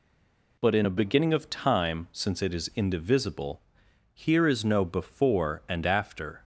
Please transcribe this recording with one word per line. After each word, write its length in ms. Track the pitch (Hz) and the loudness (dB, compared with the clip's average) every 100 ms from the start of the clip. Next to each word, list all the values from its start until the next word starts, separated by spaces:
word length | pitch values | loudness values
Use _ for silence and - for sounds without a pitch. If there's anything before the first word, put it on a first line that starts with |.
| _ _ _ _ _ _ | _ _ _ _ _ _
But 140 | 117 | 0
in 120 | 107 | 0
a 60 | 104 | 0
beginning 440 | 92 104 139 160 | 6 6 6 4
of 160 | 156 - | 0 -2
time, 580 | - 139 107 85 82 85 | -2 2 2 0 -4 -8
since 300 | - - 90 | -6 -4 -2
it 120 | 98 | -2
is 160 | 87 - | -4 -6
indivisible, 880 | - 98 87 85 135 107 71 71 73 _ _ _ _ _ | -2 -2 -2 0 -2 -2 -8 -10 -10 _ _ _ _ _
here 340 | _ - 165 160 | _ -2 0 0
is 160 | 120 | 0
no 200 | 107 104 | 0 0
"before" 760 | 90 92 - _ 139 98 76 80 - | 0 -4 -8 _ 0 0 -2 -6 -8
and 180 | 87 87 | -4 -2
"after." 600 | 101 104 - 78 80 _ | -2 -4 -14 -14 -14 _